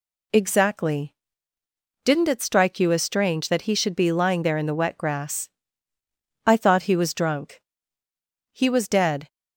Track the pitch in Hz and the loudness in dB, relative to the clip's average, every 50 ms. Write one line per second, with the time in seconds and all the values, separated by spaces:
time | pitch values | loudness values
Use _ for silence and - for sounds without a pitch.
0 | _ _ _ _ _ _ - 220 196 - - 208 190 202 208 - 175 160 151 143 | _ _ _ _ _ _ 2 2 2 2 0 2 2 2 0 -4 -4 -2 -2 -2
1 | 143 147 _ _ _ _ _ _ _ _ _ _ _ _ _ _ _ _ _ _ | -6 -8 _ _ _ _ _ _ _ _ _ _ _ _ _ _ _ _ _ _
2 | _ 240 285 330 339 320 262 - - - - 202 185 185 _ - 185 170 170 165 | _ 2 2 2 2 0 -2 -4 -6 0 2 2 2 2 _ 0 0 0 2 0
3 | - - - 196 202 185 160 160 - - 175 165 - - 214 - - 208 175 - | -2 -4 -2 -2 -2 0 -2 -4 -2 -2 -4 -2 -2 -2 -2 -2 -2 -4 0 0
4 | 180 170 165 170 180 185 185 175 165 165 156 156 151 151 151 156 165 170 - - | 0 0 2 0 0 0 0 0 0 -2 -2 0 -2 -2 -2 -2 -4 -4 -4 -6
5 | - 156 147 143 143 151 - - - _ _ _ _ _ _ _ _ _ _ _ | -6 -6 -4 -6 -8 -8 -8 -10 -10 _ _ _ _ _ _ _ _ _ _ _
6 | _ _ _ _ _ _ _ _ _ 220 226 226 - 202 185 185 - - 190 170 | _ _ _ _ _ _ _ _ _ 2 2 4 4 4 4 4 2 0 0 0
7 | 175 160 - - 170 160 151 143 151 - - _ _ _ _ _ _ _ _ _ | 0 -2 -2 -2 -2 -2 -2 -4 -8 -12 -18 _ _ _ _ _ _ _ _ _
8 | _ _ _ _ _ _ _ _ _ _ _ - 262 262 247 254 208 - 202 196 | _ _ _ _ _ _ _ _ _ _ _ -2 -2 0 0 0 -2 0 0 2
9 | 180 165 147 143 147 _ _ _ _ _ _ | 2 2 -2 -4 -8 _ _ _ _ _ _